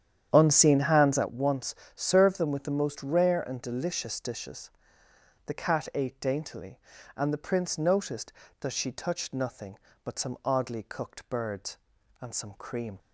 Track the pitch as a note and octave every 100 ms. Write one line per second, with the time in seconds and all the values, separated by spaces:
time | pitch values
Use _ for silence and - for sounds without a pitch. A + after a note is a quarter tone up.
0 | _ _ _ C#3+ D#3 C#3 D#3 C#3 C#3+ D#3
1 | C#3+ C3+ G#2+ A#2+ C#3 C3+ - - - -
2 | - F#3 G3 F#3 D3+ C#3 C#3+ C#3+ D3 -
3 | C#3 E3+ F3+ F3 - B2+ B2 B2 E3 -
4 | A#2 - - A2+ - - - _ _ _
5 | _ _ _ _ - C#3+ - D#3+ - C#3
6 | C3 _ C3 C#3 D#3 G#2+ F2+ - _ -
7 | - - D3 D3 - F#3 F3 - D#3+ G3
8 | - A#2+ - - - _ C3+ - C3 -
9 | - - - C3+ B2+ - G2+ G2+ _ _
10 | - - C3 B2 C3+ C3 B2 A#2 - -
11 | B2 - - A#2+ A2+ G2 - - _ _
12 | _ _ B2 - G#2+ G2 - A#2+ A#2 F#2+
13 | _